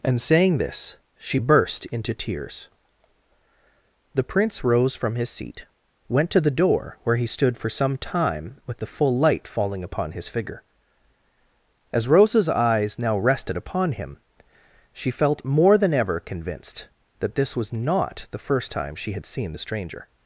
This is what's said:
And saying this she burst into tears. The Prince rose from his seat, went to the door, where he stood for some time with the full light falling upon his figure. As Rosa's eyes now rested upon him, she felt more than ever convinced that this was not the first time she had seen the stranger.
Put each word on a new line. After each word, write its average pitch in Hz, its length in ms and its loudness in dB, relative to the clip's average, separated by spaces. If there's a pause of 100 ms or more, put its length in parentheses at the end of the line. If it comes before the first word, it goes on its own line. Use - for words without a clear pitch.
And 127 160 2
saying 170 380 4
this - 380 -4 (220)
she - 220 -2
burst 123 480 4
into 117 280 -4
tears. - 520 -6 (1500)
The 131 100 0
Prince 214 400 -2
rose 123 320 4
from 113 200 -4
his 120 140 -2
seat, - 360 -8 (440)
went 143 220 2
to 185 100 4
the 151 100 4
door, 139 520 2
where 117 120 2
he 120 120 0
stood 123 300 2
for - 120 -4
some 135 280 0
time 113 680 -4
with - 120 -8
the 107 100 -8
full 135 300 2
light 139 300 2
falling 101 360 -2
upon 85 280 -6
his 85 160 -10
figure. - 360 -8 (1300)
As 117 140 0
Rosa's 190 420 6
eyes 110 500 0
now 113 180 0
rested 104 380 0
upon 180 380 -4
him, 71 240 -8 (760)
she - 200 -4
felt 147 340 0
more 160 320 6
than 190 160 2
ever 95 260 0
convinced - 680 -8 (320)
that 107 160 -2
this 135 200 0
was 117 160 -2
not 127 600 -2
the - 80 -8
first - 320 -2
time 73 240 -6
she - 160 -6
had 95 140 -6
seen 98 260 -4
the 73 80 -10
stranger. - 480 -8 (180)